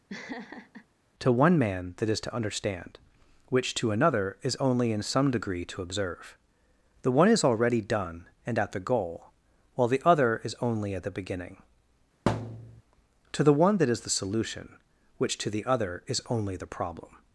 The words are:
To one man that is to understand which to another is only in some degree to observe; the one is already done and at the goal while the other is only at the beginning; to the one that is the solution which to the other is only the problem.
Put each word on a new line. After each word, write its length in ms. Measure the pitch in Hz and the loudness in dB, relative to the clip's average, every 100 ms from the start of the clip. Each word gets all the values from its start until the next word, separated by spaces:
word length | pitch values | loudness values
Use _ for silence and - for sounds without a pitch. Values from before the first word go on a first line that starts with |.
| _ 196 - 240 - 254 - - _ _ _ _ | _ -16 -12 -12 -12 -18 -18 -20 _ _ _ _
To 120 | 131 | 2
one 260 | 120 156 170 | 4 4 4
man 380 | 110 92 90 - | 2 -2 -8 -4
that 120 | 110 | -2
is 100 | 107 | -2
to 140 | - | -4
understand 640 | 120 107 - 107 90 - - _ _ _ _ _ | -6 -6 -4 -6 -6 -12 -20 _ _ _ _ _
which 240 | 127 - | 0 0
to 160 | - 117 | -4 -2
another 460 | 104 165 120 95 - | 2 2 2 -2 -4
is 160 | 135 - | -6 0
only 340 | 135 123 120 | 0 2 0
in 100 | 107 | -2
some 300 | 104 131 139 | 0 0 2
degree 320 | 117 101 87 | 0 -4 -6
to 180 | 85 - | -6 -10
observe; 560 | 87 95 92 80 - - _ _ _ _ _ _ | -6 -4 -4 -6 -16 -20 _ _ _ _ _ _
the 100 | 131 | 0
one 160 | 127 196 | 4 6
is 160 | 233 | 6
already 380 | 143 110 120 117 | 4 4 4 2
done 460 | 101 107 87 85 - _ | 0 -2 -2 -10 -18 _
and 140 | - 117 | -4 -2
at 120 | 101 | -2
the 80 | 104 | -4
goal 520 | 92 123 87 85 - _ _ _ _ | 0 0 0 -8 -16 _ _ _ _
while 140 | - 120 | 0 2
the 140 | 131 | 4
other 360 | 170 165 120 113 | 4 4 4 0
is 120 | 117 - | -6 -4
only 320 | 120 113 101 | -2 -2 -2
at 80 | 95 | -4
the 160 | 95 92 | -6 -8
beginning; 460 | 92 92 90 95 _ _ _ _ _ _ - - - - - - _ _ _ _ _ | -8 -8 -8 -16 _ _ _ _ _ _ -2 -2 -8 -14 -18 -20 _ _ _ _ _
to 100 | - | 4
the 120 | 147 | 6
one 240 | 143 185 208 | 6 4 4
that 100 | 131 | 2
is 140 | 117 | 0
the 140 | 101 - | -2 -4
solution 640 | 95 110 107 90 - - _ _ _ _ | -2 -2 -2 -8 -16 -20 _ _ _ _
which 180 | 131 - | -4 -2
to 120 | 123 | -4
the 140 | 104 | -4
other 400 | 117 127 98 87 - | -2 0 0 -6 -6
is 160 | 127 - | -6 -2
only 280 | 120 101 | -2 -2
the 180 | 92 87 | -6 -10
problem. 440 | - 92 80 - - _ | -6 -6 -6 -16 -20 _